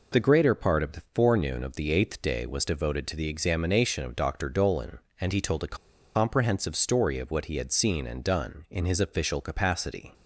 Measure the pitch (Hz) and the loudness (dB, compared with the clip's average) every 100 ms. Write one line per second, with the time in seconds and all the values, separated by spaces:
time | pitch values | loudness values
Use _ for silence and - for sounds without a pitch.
0 | _ 127 117 151 151 104 98 78 73 - | _ 2 6 6 6 4 2 2 0 -8
1 | - - 120 117 71 62 65 - 76 80 | -6 2 4 4 2 -2 -6 -4 0 2
2 | 107 - - 60 60 69 - 76 78 71 | 0 -2 -4 -2 -4 -4 -4 -2 0 -2
3 | 67 76 78 78 85 82 82 104 123 - | -6 -6 -4 -2 0 0 2 2 2 -2
4 | 64 60 69 - 71 73 98 80 57 - | -6 -2 -4 -2 -4 2 2 2 -4 -14
5 | _ _ 92 98 - 80 87 - _ _ | _ _ -2 -2 -2 -4 -4 -10 _ _
6 | _ 110 - 135 117 98 - 80 - 123 | _ 0 2 2 0 0 -4 -4 0 2
7 | 95 65 64 78 - 76 64 - 113 82 | 2 -2 -2 -4 -2 -6 -2 0 2 0
8 | 62 64 76 90 - - - - 87 90 | -4 -4 0 0 -2 -10 -8 -2 0 0
9 | 98 87 80 71 - - 95 82 - - | 0 0 -2 -2 -4 0 0 0 -6 -10
10 | - - | -14 -20